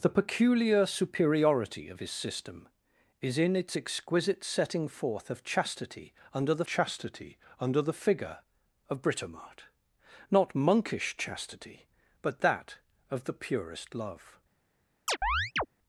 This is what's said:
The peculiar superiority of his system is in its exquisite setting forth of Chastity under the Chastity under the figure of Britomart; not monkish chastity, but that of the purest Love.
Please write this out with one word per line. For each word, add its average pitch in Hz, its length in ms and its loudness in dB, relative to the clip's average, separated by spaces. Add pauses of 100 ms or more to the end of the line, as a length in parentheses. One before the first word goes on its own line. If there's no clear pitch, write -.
The 175 80 4
peculiar 220 760 4
superiority 151 1000 2
of 90 120 -14
his 90 100 -8
system - 600 -8 (520)
is 131 160 -2
in 175 180 4
its 180 220 -2
exquisite 165 720 -2
setting 160 420 -2
forth 113 420 -6
of 123 140 -8
Chastity - 720 -4 (200)
under 139 200 2
the 160 100 0
Chastity - 760 -4 (220)
under 131 220 2
the 147 100 -2
figure 127 540 -2 (440)
of 135 120 -4
Britomart; - 640 -4 (640)
not 196 240 4
monkish 151 640 2
chastity, - 680 -10 (340)
but 147 220 -4
that - 360 0 (320)
of 127 140 -4
the 156 80 -4
purest 85 600 -6
Love. 104 460 -10 (1500)